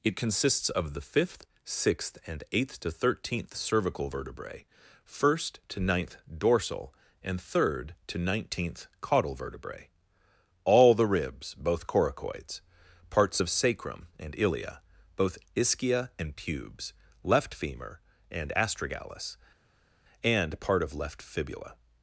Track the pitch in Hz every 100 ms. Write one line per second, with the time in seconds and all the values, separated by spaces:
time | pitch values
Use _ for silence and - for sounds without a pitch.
0 | 110 98 117 104 139 - - - 80 71
1 | - 143 180 - - _ - - - 85
2 | - - - 78 - 107 131 - 85 -
3 | - - - 117 - - - 110 90 -
4 | 69 69 64 58 - - _ _ - -
5 | _ - 143 160 - - _ - 92 90
6 | 85 - - 80 107 120 - 50 65 _
7 | _ _ 95 90 - 180 117 67 69 -
8 | - - 87 107 - - 85 - - _
9 | - 135 78 65 - - - - - _
10 | _ _ _ _ _ _ 90 110 123 110
11 | 110 92 67 62 - - 73 85 - 101
12 | 76 - - - - - _ - - -
13 | - - 101 - 87 - 127 110 - -
14 | - - - - 101 65 - - _ -
15 | - - 95 - _ - 120 - 127 123
16 | 127 - 78 - - 71 50 - - _
17 | - - - 127 - - 76 60 58 -
18 | _ _ _ 85 76 92 110 - 69 -
19 | - - - - - _ _ _ _ _
20 | _ _ 117 110 80 78 - 95 76 73
21 | 73 - - - 67 - - - _ _